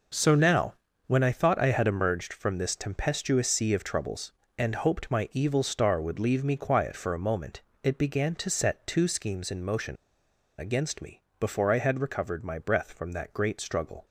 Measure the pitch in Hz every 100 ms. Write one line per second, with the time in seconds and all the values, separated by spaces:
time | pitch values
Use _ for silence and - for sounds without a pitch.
0 | _ - 160 151 165 151 64 - _ _
1 | - 131 127 123 165 185 131 113 107 98
2 | 92 87 - - 104 90 90 - 104 98
3 | - 143 - 131 120 - 110 98 - 80
4 | 64 52 - _ _ - 117 113 160 170
5 | - 120 104 131 147 139 131 - 107 87
6 | 80 82 113 131 139 143 - 127 - -
7 | 92 85 101 107 73 - _ _ 135 135
8 | 143 143 147 170 190 - 107 - - -
9 | 175 - 107 95 90 92 92 110 - 65
10 | _ _ _ _ _ - 98 120 151 -
11 | - - _ _ 110 - 101 120 135 131
12 | 139 - 95 85 85 80 90 104 - -
13 | 87 87 - - 104 - - 90 80 50
14 | _